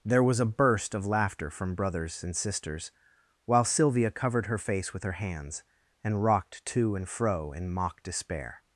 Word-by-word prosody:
There 125 +4 +5
was 125 -1 +4
a 125 - +4
burst 110 -2 +3
of 100 -2 -3
laughter 100 -7 0
from 90 +1 -5
brothers 85 -4 -3
and 85 0 -6
sisters, 85 -5 -3 0.5
while 120 +1 +6
Sylvia 125 -3 +4
covered 120 -1 -1
her 115 -1 0
face 95 -1 -3
with 95 - -9
her 95 -1 -4
hands 80 -7 -6 0.4
and 105 -1 0
rocked 105 -4 +2
to 115 -4 +1
and 95 -1 -5
fro 95 -8 -1
in 90 +4 -7
mock 90 -1 -3
despair. - - -6
100 Hz, 180 wpm, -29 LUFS, 90-115 Hz, 0.5 s, while